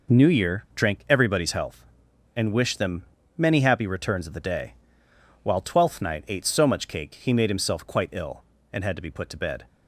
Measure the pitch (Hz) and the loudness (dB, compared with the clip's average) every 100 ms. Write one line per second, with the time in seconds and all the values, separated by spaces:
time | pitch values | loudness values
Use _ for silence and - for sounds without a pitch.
0 | - 120 151 147 90 95 - - 107 98 | 6 6 8 6 0 -4 -8 -2 0 0
1 | - 139 120 92 85 90 69 - - _ | 0 4 4 2 -2 -6 -8 -12 -20 _
2 | _ _ _ 120 110 110 123 - 98 87 | _ _ _ -4 -2 0 -2 -2 -4 -4
3 | - _ _ - 160 156 131 117 104 92 | -10 _ _ -2 2 4 4 2 0 -4
4 | - 95 80 - 92 82 - _ _ _ | -4 -4 -6 -10 -6 -6 -8 _ _ _
5 | _ _ _ _ - 95 - 175 170 - | _ _ _ _ -4 -4 0 2 2 0
6 | 90 78 - 95 - - 147 92 - 87 | -6 -6 -8 -8 -4 2 2 2 -4 -8
7 | 73 - - 120 110 95 - 82 - 113 | -10 -8 -2 0 0 -2 -4 -6 -4 -4
8 | 92 92 76 64 _ _ _ 110 98 85 | -4 -8 -10 -12 _ _ _ -6 -6 -6
9 | 82 - 87 80 85 65 - _ | -10 -10 -12 -6 -6 -6 -12 _